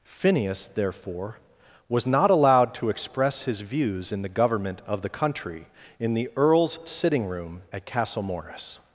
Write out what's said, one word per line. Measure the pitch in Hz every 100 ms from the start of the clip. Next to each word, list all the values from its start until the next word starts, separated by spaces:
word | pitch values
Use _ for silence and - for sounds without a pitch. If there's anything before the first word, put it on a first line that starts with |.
Phineas, | _ - 190 175 98 95 -
therefore, | - 98 90 - 87 101 - _ _ _ _ _
was | 120 127
not | 135 196
allowed | 175 139 131 120
to | - 113
express | 104 - - 135 -
his | - 104
views | 101 139 127 95 90
in | 101
the | 98
government | 95 117 113 95 92 -
of | 101
the | 95
country | - 151 143 - 82 - _ - _
in | 117
the | 113 123
Earl's | - 147 165 165 -
sitting | - - 170 143
room | 98 90 85 87 95
at | 98 -
Castlemorris. | 123 110 113 98 87 - - - - _